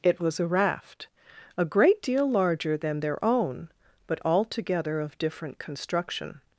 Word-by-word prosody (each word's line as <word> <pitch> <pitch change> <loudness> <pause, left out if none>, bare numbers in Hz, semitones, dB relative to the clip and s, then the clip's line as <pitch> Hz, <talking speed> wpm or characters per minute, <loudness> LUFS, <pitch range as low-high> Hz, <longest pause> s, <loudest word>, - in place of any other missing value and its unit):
It 180 -1 +4
was 165 -1 -1
a 175 - +1
raft, 185 +3 0 0.5
a 175 - +2
great 320 - +5
deal 275 +1 +1
larger 170 - +1
than 150 -1 -3
their 150 -1 -3
own, 215 - +1 0.4
but 160 - -2
altogether 170 -3 0
of 150 0 -7
different 155 -2 -5
construction. 170 +4 -5
170 Hz, 145 wpm, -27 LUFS, 155-200 Hz, 0.5 s, great